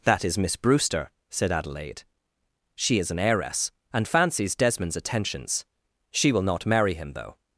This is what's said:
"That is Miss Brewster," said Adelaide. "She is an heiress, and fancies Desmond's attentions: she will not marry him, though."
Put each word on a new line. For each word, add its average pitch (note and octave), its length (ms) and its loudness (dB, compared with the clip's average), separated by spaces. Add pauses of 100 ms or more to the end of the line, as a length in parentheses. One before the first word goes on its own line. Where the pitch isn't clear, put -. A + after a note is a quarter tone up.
"That G#2 220 4
is F2 120 0
Miss F#2 180 0
Brewster," A2+ 560 2 (180)
said F#2+ 220 -2
Adelaide. D2+ 520 -6 (720)
"She - 240 0
is F2 140 0
an E2+ 80 -4
heiress, F#2+ 520 0 (220)
and A2 140 0
fancies E3 500 0
Desmond's F#2+ 420 0
attentions: - 680 -4 (440)
she - 220 2
will G#2+ 100 2
not F#2 240 0
marry G#2+ 280 2
him, D#2 180 -8
though." A1 240 -12 (220)